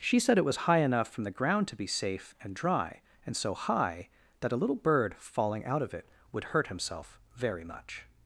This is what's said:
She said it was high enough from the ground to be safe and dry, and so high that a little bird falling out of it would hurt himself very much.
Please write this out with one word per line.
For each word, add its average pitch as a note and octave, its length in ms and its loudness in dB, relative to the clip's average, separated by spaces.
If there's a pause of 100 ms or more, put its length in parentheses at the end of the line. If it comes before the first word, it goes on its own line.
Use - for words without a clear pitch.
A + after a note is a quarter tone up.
She - 160 4
said A#3 200 6
it D#3+ 60 2
was C#3 200 0
high E3+ 140 6
enough B2 280 4
from - 180 -4
the G2+ 60 -4
ground G3 360 2
to - 80 -10
be G2+ 100 -6
safe - 560 -4
and G2 140 -8
dry, D3+ 460 -2 (220)
and - 140 -6
so G2+ 160 -2
high F#2+ 560 0 (300)
that A#2+ 120 -2
a B2 40 2
little A3 200 0
bird C#3 400 2
falling G#2+ 480 -2
out C#3 200 -2
of G#2 100 -6
it E2+ 140 -10 (240)
would G#2+ 140 -4
hurt D#3 220 0
himself - 520 -8 (160)
very G#2+ 280 -2
much. - 440 -14 (180)